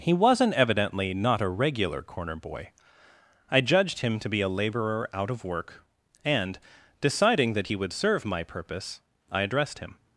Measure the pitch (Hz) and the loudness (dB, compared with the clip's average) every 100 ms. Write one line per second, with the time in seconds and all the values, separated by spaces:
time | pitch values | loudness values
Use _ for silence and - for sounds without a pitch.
0 | - 175 226 254 247 131 120 104 101 98 | 2 4 6 6 4 4 4 4 0 0
1 | 95 95 117 110 98 92 147 123 90 71 | -2 0 2 2 0 0 -2 0 -2 -2
2 | - - 85 80 78 76 - _ _ _ | -8 -10 -8 -8 -8 -10 -12 _ _ _
3 | - - _ _ _ 135 123 180 190 - | -20 -20 _ _ _ 2 6 4 2 -2
4 | 120 110 107 104 95 95 107 117 107 110 | -2 -2 -2 0 0 0 -2 -2 -2 -4
5 | 117 95 101 123 92 87 - - _ _ | -4 -6 -4 -6 -6 -6 -8 -18 _ _
6 | _ _ 147 135 95 90 - - _ _ | _ _ -2 -2 -2 -8 -16 -20 _ _
7 | 143 - 208 220 117 107 95 101 95 - | -2 2 2 4 2 0 -2 -4 -4 -2
8 | 202 196 107 87 82 90 - 85 - - | 0 0 -2 -4 -6 -12 -10 -10 -10 -16
9 | _ _ _ 95 98 131 147 - - - | _ _ _ -4 0 -2 -4 -8 -14 -16
10 | _ | _